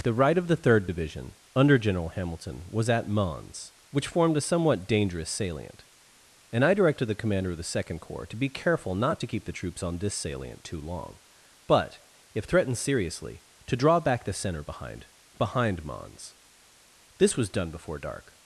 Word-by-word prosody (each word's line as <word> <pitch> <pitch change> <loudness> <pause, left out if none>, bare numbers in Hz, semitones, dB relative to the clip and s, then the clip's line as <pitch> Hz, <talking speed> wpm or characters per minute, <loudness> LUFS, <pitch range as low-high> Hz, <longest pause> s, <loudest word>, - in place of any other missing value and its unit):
"The 120 - +2
right 135 +8 +5
of 180 -1 +1
the 165 -2 +4
Third 110 -9 +5
Division, 80 -8 -7 0.2
under 140 +1 +8
General 95 -8 -1
Hamilton, 85 -6 -8
was 110 +3 -1
at 115 -3 +2
Mons, 100 -9 -4 0.2
which 140 0 -1
formed 165 -2 +3
a - - +3
somewhat 150 - +2
dangerous 95 -7 0
salient; - - -6 0.7
and 120 +4 +4
I 190 - +7
directed 160 -10 +3
the 105 -1 -3
commander 95 -4 -1
of 85 - -6
the 85 - -10
Second - - -4
Corps - - -11
to 110 - -12
be 135 +3 0
careful 145 - -1
not - - 0
to - - -5
keep - - -6
the - - -8
troops 90 +1 -7
on 85 -1 -4
this 100 +4 -3
salient 65 -9 -7
too 85 - -10
long, 85 +3 -10 0.5
but, - - +3 0.4
if 110 -2 -4
threatened 150 -9 +2
seriously, 130 - -2 0.2
to 130 - -1
draw 160 +6 +6
back 125 -7 0
the 100 - -4
center 85 -7 -4
behind - - -13 0.3
behind 110 -10 0
Mons. 75 - -13 0.8
This 195 +1 +5
was 120 -8 0
done 90 -3 -3
before 85 -1 -10
dark. - - -11
110 Hz, 185 wpm, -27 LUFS, 90-140 Hz, 0.8 s, under